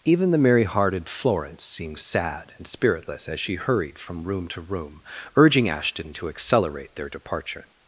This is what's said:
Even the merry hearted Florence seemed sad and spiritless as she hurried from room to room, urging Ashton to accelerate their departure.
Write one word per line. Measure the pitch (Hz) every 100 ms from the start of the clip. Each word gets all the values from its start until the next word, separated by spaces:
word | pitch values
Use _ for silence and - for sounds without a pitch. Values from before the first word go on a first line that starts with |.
Even | - 175 185
the | 160
merry | 131 120
hearted | 104 104 98 92 80
Florence | - 131 92 71 80
seemed | - - 82 76
sad | - - 85 76 - -
and |
spiritless | 82 - 123 82 - 73 -
as | 80
she | -
hurried | 90 - 120 76 71
from | - 85
room | 85 98
to | 85 -
room, | 82 95 73 76 - - -
urging | - 156 139 110
Ashton | 76 - - 78
to | 76 85
accelerate | - - 120 82 71 67
their | - 71
departure. | 78 - 82 - - - _